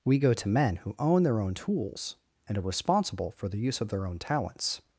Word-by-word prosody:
We 130 +2 +5
go 135 -3 +5
to 105 -3 -3
men 110 - +3
who 100 +3 -9
own 170 +5 +5
their 140 -11 +3
own 95 -3 -1
tools 90 - -4 0.3
and 105 - -3
are 95 -1 -2
responsible 175 - +1
for 100 - -6
the 100 - -5
use 130 +2 -1
of 110 - -4
their 95 -1 -3
own 90 -2 -7
talents. - - -2
110 Hz, 230 wpm, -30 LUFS, 95-140 Hz, 0.3 s, We